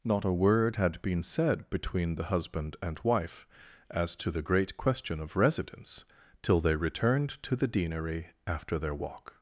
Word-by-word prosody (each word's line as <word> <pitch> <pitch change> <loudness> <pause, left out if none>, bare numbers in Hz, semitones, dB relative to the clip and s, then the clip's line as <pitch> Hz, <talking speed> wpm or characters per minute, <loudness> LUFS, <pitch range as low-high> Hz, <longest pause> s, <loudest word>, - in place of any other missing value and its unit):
Not 105 -3 +1
a 95 - +3
word 110 +5 +5
had 90 -3 +1
been 90 -3 -1
said - - +1
between 85 -3 -2
the 80 - -4
husband 80 -4 -3
and 80 -4 -5
wife 115 -7 0 0.4
as 85 0 0
to - - -2
the 80 - -3
great 95 +5 +1
question 130 - 0
of 80 - -9
residence - - +1 0.4
till 85 - +5
they 80 -1 +3
returned 120 - +2
to 130 - 0
the 135 +1 +1
deanery 80 -4 -2 0.2
after - - -3
their 75 -2 -3
walk. 70 - -9
85 Hz, 170 wpm, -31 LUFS, 80-105 Hz, 0.4 s, word